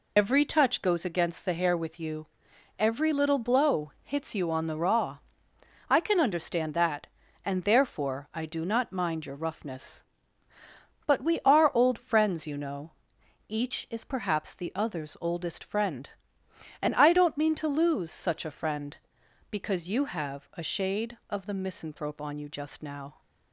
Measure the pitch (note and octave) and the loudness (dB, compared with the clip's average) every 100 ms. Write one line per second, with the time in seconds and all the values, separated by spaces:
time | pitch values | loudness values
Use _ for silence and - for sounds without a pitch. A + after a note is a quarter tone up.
0 | _ G#3 G3+ C#4 C#4+ D#4 C4 - F#3+ E3+ | _ 2 4 2 4 4 2 2 0 0
1 | F3 F3 E3+ - - E3 F3+ F3 E3 E3 | 0 0 0 0 -4 0 0 0 -2 -6
2 | D#3+ D#3 D#3 _ _ - _ - A3 A#3 | -6 -6 -10 _ _ -20 _ 0 0 2
3 | D#4 C#4+ C#4+ C#4+ A#3 B3+ D4+ E3+ D3+ _ | 0 2 2 2 2 4 4 0 -4 _
4 | - C#4+ - G3+ E3+ D#3+ D#3+ D#3 F3 A3+ | -6 -6 -4 -2 0 0 -2 -2 0 0
5 | C#3+ C#3 _ _ _ _ - _ - C#4 | 0 -8 _ _ _ _ -20 _ 0 2
6 | E4+ G4 C4 E3+ - F3 D#3 D3+ E3+ D3 | 4 2 2 0 -2 -2 0 2 0 0
7 | - _ _ _ - F#3 G3+ A#3 C4+ - | -10 _ _ _ -2 -2 4 4 4 0
8 | C#3+ C3 C#3+ E3 D#3 E3 E3+ A3+ B3 F#3 | -2 -2 -6 -8 -6 -4 -2 -2 -2 -2
9 | F3 D#3+ D3 C#3 D#3+ - C#3+ C3 - - | -2 -2 -6 -6 -6 -6 -10 -10 -12 -18
10 | _ _ _ _ _ - - - _ _ | _ _ _ _ _ -20 -20 -20 _ _
11 | - C#4 C4+ E4+ C4+ D4+ D#4+ A#3 B3+ A#3+ | 0 2 2 2 6 6 6 4 2 2
12 | - A3 G#3+ E3 D3+ C#3+ C#3+ C#3+ D#3+ _ | 0 2 2 0 -4 -6 -6 -8 -10 _
13 | _ _ _ _ _ A3 B3 - - A3+ | _ _ _ _ _ -4 -4 -6 -8 -10
14 | - B3+ G3 D#3 - - F3+ - A3 F3 | -6 -4 0 0 -2 -8 -6 -2 -2 -2
15 | D3+ - E3+ E3+ E3+ - - G#3 G3+ C3 | -8 -4 -2 -2 -4 -8 -4 0 0 -2
16 | - - _ _ _ - - - - - | -10 -20 _ _ _ -20 -20 -4 -2 6
17 | D4+ F4+ F4+ - D#4+ D#4 D#4 C#4+ E4+ C#4 | 6 6 2 2 0 2 0 2 2 2
18 | E3 - - D#3 D#3 - D#3 D3 C#3+ - | -4 -4 -4 -2 -6 -4 -2 -2 -6 -12
19 | _ _ _ _ _ G#3 - F3+ E3 A3+ | _ _ _ _ _ -8 -2 -4 0 0
20 | C#4 F3 D3 C#3 _ - D#3+ - F#3+ G3+ | 0 -2 -6 -6 _ -8 -6 -2 -2 -2
21 | A3+ - _ G3+ G3 G3 F#3+ - D#3+ D3+ | -4 -10 _ -6 -4 -4 -4 -4 -10 -6
22 | D3+ - D3 D3 D3 D3 C#3+ - D3 C#3+ | -8 -6 -6 -6 -8 -8 -10 -10 -10 -10
23 | C#3 - _ _ _ | -12 -16 _ _ _